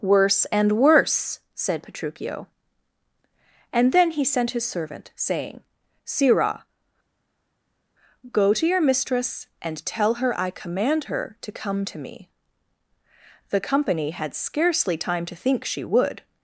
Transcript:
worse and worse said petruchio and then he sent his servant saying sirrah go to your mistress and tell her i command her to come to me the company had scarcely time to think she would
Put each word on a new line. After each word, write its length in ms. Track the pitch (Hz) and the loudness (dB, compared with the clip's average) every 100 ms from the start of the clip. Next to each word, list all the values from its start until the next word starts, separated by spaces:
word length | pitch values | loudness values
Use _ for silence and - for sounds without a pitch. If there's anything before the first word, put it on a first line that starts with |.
worse 440 | 190 202 196 - | 4 4 6 2
and 340 | - 208 208 214 | 2 2 2 6
worse 600 | 277 320 - - - - _ | 6 6 4 -4 -4 -12 _
said 300 | - - 160 | -8 -4 -4
petruchio 640 | - - 156 - - - 180 _ _ _ _ _ _ _ _ _ _ _ _ | -6 -8 -8 -6 -8 -8 -12 _ _ _ _ _ _ _ _ _ _ _ _
and 220 | 240 247 | 2 4
then 160 | 359 349 | 4 4
he 160 | 311 | 2
sent 260 | 269 247 240 | 0 0 -2
his 160 | 247 - | -4 -4
servant 440 | 180 156 - - | -6 -8 -12 -16
saying 480 | - - 165 131 - _ _ _ _ | -10 -4 -4 -4 -12 _ _ _ _
sirrah 600 | - - 269 185 127 - _ _ _ _ _ _ _ _ _ _ _ _ _ _ _ _ 247 | -10 2 4 4 2 -4 _ _ _ _ _ _ _ _ _ _ _ _ _ _ _ _ -4
go 220 | 214 196 | 2 4
to 120 | 214 320 | 4 2
your 140 | 370 | 2
mistress 640 | 294 262 - 247 247 - - _ | 2 2 0 -2 -4 -10 -18 _
and 240 | 165 156 | -8 -8
tell 300 | - - 214 | -8 0 0
her 240 | 233 254 - | 2 -2 -2
i 80 | 185 | -6
command 560 | - 175 180 240 311 | -6 -6 -2 0 0
her 320 | - 143 - - | -2 -4 -4 -8
to 100 | - | -12
come 320 | - 208 196 | -8 -4 -2
to 140 | 196 156 | -4 -6
me 320 | 123 - - _ _ _ _ _ _ _ _ _ - - _ | -10 -12 -20 _ _ _ _ _ _ _ _ _ -20 -20 _
the 100 | 202 | -2
company 520 | - 285 285 165 151 | 0 0 2 0 -2
had 220 | 170 151 | -4 -6
scarcely 640 | - - 294 339 - - 170 | -6 -6 0 0 0 -2 -2
time 280 | - 175 | -2 -4
to 100 | 170 | -4
think 300 | 170 262 262 | -4 0 0
she 180 | - - | -2 -8
would 400 | 117 220 - - _ _ | 0 2 2 -4 _ _